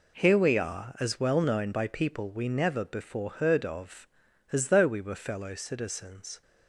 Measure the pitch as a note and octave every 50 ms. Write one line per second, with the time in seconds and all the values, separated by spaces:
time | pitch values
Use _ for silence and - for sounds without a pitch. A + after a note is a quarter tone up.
0 | _ _ _ - - F3 G3 G3+ F#3+ D#3 B2 G#2 F2 E2 F2+ F#2+ G#2+ B2 - -
1 | C3 A#2 - - C3 B2+ C3+ E3 E3+ C#3+ A2 G#2+ G#2 G#2 G2 A2 A2 G#2+ - -
2 | D#3+ D3 - - G#2 G2+ G2 A2 A#2+ B2 B2 C3 D#3+ F3+ D3 A#2+ G2+ - - G#2+
3 | - - - A2+ G2+ G#2 - - D#3 D#3+ E3 D3 A2+ F2+ D#2+ F2 F#2 F2+ - -
4 | - _ _ _ _ _ _ _ _ _ - C3+ B2+ - F#3 G3+ F#3+ C#3+ A2+ G#2
5 | F#2+ G2+ F#2+ - - - G#2+ G2 G2 F#2+ F#2+ - - - C#3 A#2+ A#2 G2+ - -
6 | - F#2 F#2+ G2 - - - - _ _ _ _ _